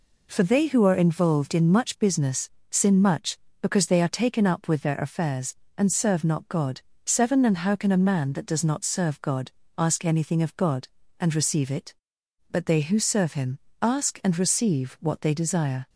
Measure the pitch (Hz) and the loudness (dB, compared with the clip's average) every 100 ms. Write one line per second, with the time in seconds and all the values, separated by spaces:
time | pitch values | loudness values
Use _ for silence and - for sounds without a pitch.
0 | _ _ _ - 180 254 311 262 196 185 | _ _ _ -2 2 2 2 4 4 4
1 | 175 160 170 151 139 170 165 196 254 - | 2 2 2 2 0 2 4 4 0 -2
2 | 208 165 135 131 - - _ - 202 190 | 0 0 -2 -2 -8 -16 _ 0 4 4
3 | 196 156 - - - _ 196 208 - 175 | 4 2 -4 -12 -18 _ -2 0 2 2
4 | 170 - 240 233 202 170 - 151 151 143 | 2 0 -2 2 0 0 -2 -2 -2 -4
5 | 143 - 156 131 127 - - - 202 - | -6 -4 -4 -4 -8 -12 -18 -2 -2 0
6 | 220 175 160 156 - 175 135 131 _ - | 0 0 0 -2 -4 -2 -2 -6 _ -14
7 | - - 247 269 247 180 180 202 202 185 | -4 0 2 2 2 2 -2 0 2 2
8 | 190 185 139 139 - 160 160 151 - - | 2 0 -2 -4 -4 -2 0 -2 -4 -2
9 | 170 147 - 131 131 _ - - 165 - | -2 -2 -4 -4 -6 _ -16 -2 -2 0
10 | 170 160 151 165 160 - 180 131 - _ | 0 0 0 0 -2 -2 -2 -2 -8 _
11 | - _ 175 156 - 160 131 135 - _ | -20 _ -2 0 -2 -2 -2 -6 -8 _
12 | _ _ _ _ _ 180 170 160 147 214 | _ _ _ _ _ -6 0 0 2 -2
13 | - 214 165 143 127 139 - _ 220 277 | 0 0 -2 -2 -6 -8 -16 _ -2 -2
14 | 277 - 190 170 185 - 233 139 131 - | -4 -2 -2 0 -2 0 0 -2 -4 -6
15 | 151 - 156 151 165 175 147 131 135 | -6 -2 -2 -2 -2 -2 -2 -4 -8